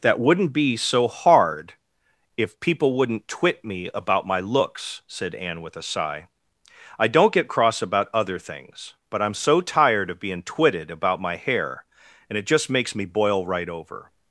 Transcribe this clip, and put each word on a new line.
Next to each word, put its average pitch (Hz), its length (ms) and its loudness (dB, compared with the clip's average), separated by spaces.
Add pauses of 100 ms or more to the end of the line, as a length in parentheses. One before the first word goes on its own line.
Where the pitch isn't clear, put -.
"That 117 180 4
wouldn't 160 340 4
be 139 240 0
so 123 300 0
hard 85 640 4 (640)
if 110 220 -2
people 151 380 2
wouldn't 117 300 0
twit - 360 0
me 92 300 -8
about 95 340 0
my 92 120 0
looks," 107 680 -4
said - 280 -8
Anne 85 260 -8
with 82 160 -14
a 80 60 -12
sigh. 78 440 -6 (720)
"I 113 80 4
don't 165 260 4
get 170 140 0
cross 117 340 2
about 101 320 0
other 92 260 -2
things; - 560 -16 (140)
but 104 120 -4
I'm 104 120 -2
so 151 280 2
tired 120 480 2
of 87 100 -10
being 92 240 -8
twitted 92 480 0
about 87 300 -2
my 87 140 -4
hair 82 500 -4 (460)
and 104 60 -4
it 104 80 -6
just 156 240 2
makes 131 260 -2
me 104 80 -4
boil 98 420 0
right 87 220 -4
over. 82 440 -14 (200)